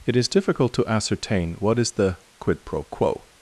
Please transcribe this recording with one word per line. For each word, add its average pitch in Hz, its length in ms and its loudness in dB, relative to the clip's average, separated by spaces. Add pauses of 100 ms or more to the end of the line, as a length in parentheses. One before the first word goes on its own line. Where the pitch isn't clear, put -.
It 120 120 -2
is 123 120 4
difficult 165 460 2
to - 140 0
ascertain 98 720 -2
what 110 200 2
is 117 140 0
the 95 260 0 (220)
quid - 240 -2
pro 78 200 -6
quo. - 440 -4 (140)